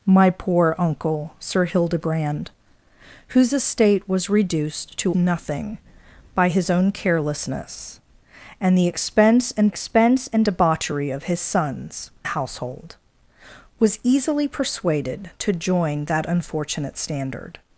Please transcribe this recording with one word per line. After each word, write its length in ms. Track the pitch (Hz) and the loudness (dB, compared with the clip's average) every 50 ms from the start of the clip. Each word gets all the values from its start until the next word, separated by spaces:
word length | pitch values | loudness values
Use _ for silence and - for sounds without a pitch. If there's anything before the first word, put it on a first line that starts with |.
| _ | _
My 260 | 190 190 190 190 185 | 6 6 8 6 6
poor 440 | 180 - - 196 175 175 170 160 160 - | 2 0 -4 0 2 4 4 2 2 0
uncle, 560 | 175 165 147 - - 160 160 151 151 156 - _ | -2 -2 -2 -2 -2 -4 -2 -4 -6 -10 -14 _
Sir 260 | - - - - - | -14 -4 0 0 0
Hildebrand, 840 | 165 - 185 170 165 170 160 - 160 160 160 156 147 151 170 - - _ _ _ _ _ _ _ _ _ _ - - - - _ _ | 2 2 0 0 2 -2 -2 -2 -2 -2 -2 -2 -2 -4 -4 -6 -10 _ _ _ _ _ _ _ _ _ _ -20 -20 -20 -20 _ _
whose 240 | - 254 254 233 269 | 4 4 4 4 2
estate 560 | 277 - - - - 226 208 202 190 - - | -2 -2 -4 0 2 4 4 4 2 0 -2
was 220 | 185 185 175 - | -2 -2 0 0
reduced 680 | 202 214 208 180 165 156 151 156 - - - - - | 2 2 2 2 0 -2 -2 -4 -6 -10 -14 -12 -10
to 160 | - - 190 170 | -4 -2 0 2
nothing 640 | 180 175 180 175 165 - - 147 139 110 104 220 - _ - - - - - - - - - - | 2 2 2 0 -2 -4 -8 -6 -6 -6 -8 -10 -12 _ -20 -20 -20 -20 -20 -20 -20 -20 -4 0
by 140 | 185 180 | 2 2
his 220 | 180 156 190 170 - | 2 2 0 0 2
own 220 | 175 180 185 196 | 2 2 2 0
carelessness 1080 | 202 - - 196 170 165 147 147 147 - - 131 131 101 - - - - - - - - _ _ _ _ _ _ - - - - - _ | 0 0 0 0 0 2 0 -2 -4 -4 -6 -6 -6 -8 -8 -12 -16 -16 -16 -18 -20 -20 _ _ _ _ _ _ -20 -20 -20 -20 -10 _
and 160 | - 185 185 | 2 4 4
the 100 | 180 175 | 4 4
expense 640 | 175 170 - - - - 220 214 220 233 247 240 - - | 2 0 -4 -8 0 2 4 6 6 6 4 2 0 0
and 120 | - 214 | 2 2
expense 600 | 208 - - - - - 226 226 233 254 254 - - - | 2 2 -2 -14 2 2 4 6 6 4 2 0 -2 0
and 120 | 220 220 | 2 2
debauchery 680 | 208 185 - 185 165 160 - - - 151 143 143 143 | 2 2 2 2 2 2 0 -2 -4 -4 -4 -2 -4
of 120 | 135 139 - | -4 -6 -4
his 160 | - 175 170 | -4 -4 -4
sons 680 | - - - 190 156 143 123 131 127 - - - - - _ _ - | -4 -2 0 0 0 0 -6 -8 -10 -12 -12 -14 -16 -16 _ _ -10
household, 720 | - - 160 135 - - - 127 123 131 147 - 170 - _ _ _ _ _ _ _ _ _ - - - - - _ _ _ | -6 -6 -6 -6 -6 -8 -10 -10 -10 -10 -14 -18 -20 -20 _ _ _ _ _ _ _ _ _ -20 -20 -20 -20 -20 _ _ _
was 180 | 233 208 - - - | 2 2 2 0 2
easily 420 | 240 262 277 262 - 294 294 294 | 2 2 2 2 0 -2 0 -2
persuaded 840 | 277 - - 262 - - - - 175 151 147 131 - - 190 202 165 - _ | -4 -4 -4 -4 -4 -4 -4 -2 -2 -2 0 -2 -6 -8 -8 -12 -16 -12 _
to 120 | - - | -4 -2
join 520 | 190 165 - 196 185 175 170 151 147 147 147 | -2 -2 -2 0 0 0 0 -2 -2 -4 -4
that 220 | 147 160 156 156 | -2 -2 -2 -2
unfortunate 680 | - 175 175 156 - - 156 151 - - 156 143 139 - | 0 -2 -2 -2 -4 -6 -6 -6 -4 -6 -6 -6 -8 -8
standard. 640 | - - - 156 139 135 135 - - - - 165 - _ _ _ | -10 -8 -6 -6 -6 -6 -6 -8 -10 -12 -14 -18 -20 _ _ _